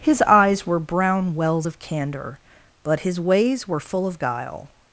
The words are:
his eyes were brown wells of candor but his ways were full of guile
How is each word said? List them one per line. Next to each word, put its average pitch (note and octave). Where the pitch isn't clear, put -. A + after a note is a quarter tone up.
his D4+
eyes G3
were E3+
brown F#3
wells D#3+
of E3
candor C#3+
but D3+
his F3+
ways G#3
were E3
full F#3
of F3+
guile B2+